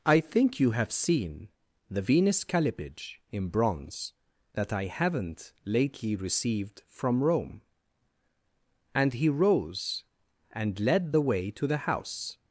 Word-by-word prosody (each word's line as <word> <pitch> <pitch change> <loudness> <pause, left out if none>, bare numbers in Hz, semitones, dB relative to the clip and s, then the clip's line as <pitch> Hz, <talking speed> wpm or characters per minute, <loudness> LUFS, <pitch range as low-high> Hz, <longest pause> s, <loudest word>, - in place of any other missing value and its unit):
I 155 0 +8
think 230 +11 +2
you 125 -3 +5
have 115 -1 -1
seen 110 - -1 0.4
the 100 0 -3
Venus 185 - +4
Callipyge 155 - -3
in 95 -3 -4
bronze 105 -7 -2 0.4
that 105 0 -3
I 95 -2 -2
haven't 100 - -3
lately 115 -1 0
received 100 +2 -2
from 125 0 0
Rome?" 160 +2 0 1.3
And 135 -1 +3
he 155 +6 +1
rose 145 - +1 0.5
and 105 -3 -4
led 160 - +2
the 155 0 +5
way 100 -8 0
to 140 +7 -3
the 150 +1 +1
house. 145 - -4
120 Hz, 130 wpm, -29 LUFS, 100-155 Hz, 1.3 s, I